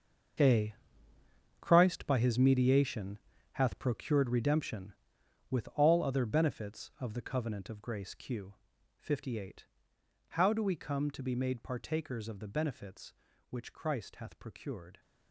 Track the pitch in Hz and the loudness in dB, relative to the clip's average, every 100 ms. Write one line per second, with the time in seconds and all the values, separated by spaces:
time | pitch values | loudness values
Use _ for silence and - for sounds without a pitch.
0 | _ _ _ - 139 117 107 - _ - | _ _ _ 4 6 6 2 -8 _ -20
1 | - - _ _ _ _ - 170 180 - | -20 -20 _ _ _ _ 6 6 6 2
2 | - 131 123 113 131 131 127 135 139 113 | -2 2 2 4 4 6 4 4 2 -4
3 | 95 98 _ _ _ - 131 - 131 117 | -6 -10 _ _ _ -2 -2 0 -4 -4
4 | - 147 127 120 127 151 - 107 95 - | 0 2 2 2 2 0 -2 -10 -10 -18
5 | _ _ _ _ _ 127 - - 151 170 | _ _ _ _ _ -4 -2 4 4 6
6 | 147 131 117 143 160 - 104 - - _ | 2 0 0 2 2 0 -10 -10 -18 _
7 | 127 113 - 131 113 104 95 107 120 107 | -6 -6 -4 -4 -2 -6 -8 -10 -8 -8
8 | 95 - - 117 95 - _ _ _ _ | -8 -12 -6 -6 -6 -18 _ _ _ _
9 | - 147 135 113 95 - - _ _ _ | -6 -4 -4 -8 -8 -14 -20 _ _ _
10 | _ _ _ 160 190 220 202 170 - 143 | _ _ _ 0 0 2 -2 -4 -4 -4
11 | 147 - 127 123 127 123 - 123 - 160 | -4 -4 -4 -2 -2 -4 -6 -8 -4 -6
12 | 160 123 110 104 104 127 156 - 95 - | -4 -8 -6 -8 -6 -4 -4 -6 -14 -14
13 | - _ _ _ _ 120 - - 156 135 | -20 _ _ _ _ -12 -12 -8 -4 -4
14 | - - 110 - 117 - 147 107 85 95 | -6 -14 -14 -12 -14 -10 -10 -10 -12 -20
15 | _ _ _ | _ _ _